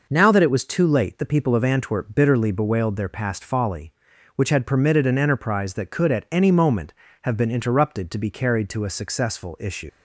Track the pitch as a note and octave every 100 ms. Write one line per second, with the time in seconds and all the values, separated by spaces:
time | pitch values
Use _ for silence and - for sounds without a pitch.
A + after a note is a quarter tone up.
0 | _ D3 G#3 G#3 D#3+ B2+ - - F3 C#3
1 | F#2 - - D3 C#3 A#2 B2+ C3+ - G#2
2 | - - C#3+ B2+ A2 F#2+ G#2+ A2+ A2 G2+
3 | F#2+ - G#2 F#2 - B2+ A#2 E2 D#2+ _
4 | _ _ _ - C3+ D3 A#2+ C3+ C#3+ D#3
5 | C3 C3 D3 C#3 - G2+ G2 G2+ F#2+ -
6 | E3+ A2 - E3+ F#3+ F3 D#3+ G#2+ D2 _
7 | - _ C3 A2 A2+ A#2+ B2 B2+ D3+ -
8 | F2+ G#2+ G#2 - B2+ A2+ G2+ A2 G2+ -
9 | G#2 - A#2 - F#2 - G2+ - D2+ _